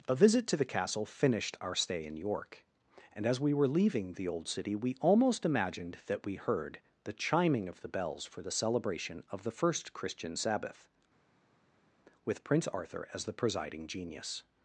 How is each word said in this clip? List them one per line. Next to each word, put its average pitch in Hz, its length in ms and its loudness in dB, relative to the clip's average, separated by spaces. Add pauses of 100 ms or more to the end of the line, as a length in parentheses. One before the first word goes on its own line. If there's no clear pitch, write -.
A 131 80 2
visit 220 320 8
to 170 100 2
the 143 80 4
Castle 101 400 -2
finished - 560 2
our 92 140 -6
stay 82 300 -2
in 78 120 -8
York; - 480 -6 (480)
and 104 100 -6
as 123 160 2
we 147 140 2
were 143 140 4
leaving 131 460 2
the 92 140 -4
old 85 200 -4
city 101 280 -2
we 123 240 -2
almost 220 460 4
imagined 92 640 0
that - 180 -2
we 98 120 -4
heard 82 420 -2 (240)
the 104 100 -8
chiming 151 560 2
of - 120 -14
the - 120 -12
bells 80 320 -4
for - 160 -14
the 87 80 -10
celebration 101 800 -2
of 98 140 -8
the 113 80 -2
first - 420 0
Christian 87 420 -6
Sabbath, - 540 -2 (1400)
with - 180 -2
Prince - 240 2
Arthur 85 460 -6
as 90 100 -6
the 107 100 -6
presiding 80 540 -2
genius. 80 560 -8 (220)